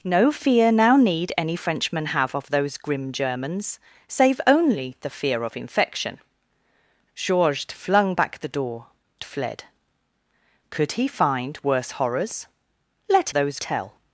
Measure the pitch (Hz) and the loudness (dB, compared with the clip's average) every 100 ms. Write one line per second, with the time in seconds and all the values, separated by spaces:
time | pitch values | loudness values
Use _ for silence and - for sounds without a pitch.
0 | 185 180 254 302 277 240 226 220 226 277 | 2 4 4 2 2 4 4 6 6 6
1 | 226 165 175 - 160 170 - 160 - 165 | 6 2 -2 -2 -2 -2 -4 -4 -4 -4
2 | 156 147 131 143 - 143 143 - - 139 | -2 -2 -2 -4 -2 -2 -2 -6 -4 -4
3 | 135 127 131 123 135 185 202 - _ _ | -4 -4 -4 -4 -6 -6 -8 -12 _ _
4 | _ - 262 262 - 294 330 175 131 - | _ 4 4 4 4 4 4 0 -4 -8
5 | 139 - 143 120 117 123 123 - - - | -10 -4 -2 -2 -4 -6 -4 -2 -2 -4
6 | - - _ _ _ _ _ _ _ _ | -8 -10 _ _ _ _ _ _ _ _
7 | _ - - 180 165 139 - - - 202 | _ -10 0 2 2 0 -10 -12 2 2
8 | 196 170 160 - 147 143 127 117 117 _ | 2 0 -2 -2 -6 -4 -4 -8 -14 _
9 | _ _ - 143 120 110 - _ _ _ | _ _ -12 -8 -8 -8 -18 _ _ _
10 | _ _ _ _ _ _ _ - 151 - | _ _ _ _ _ _ _ -4 -2 -2
11 | 269 - 151 131 127 156 139 131 123 - | -4 0 0 0 -6 -4 0 0 -2 -4
12 | 127 127 214 - - _ _ _ _ _ | -2 -2 -4 -8 -16 _ _ _ _ _
13 | - 381 - 143 143 139 - 131 98 _ | 0 0 2 -2 -2 -4 -4 -4 -4 _
14 | _ | _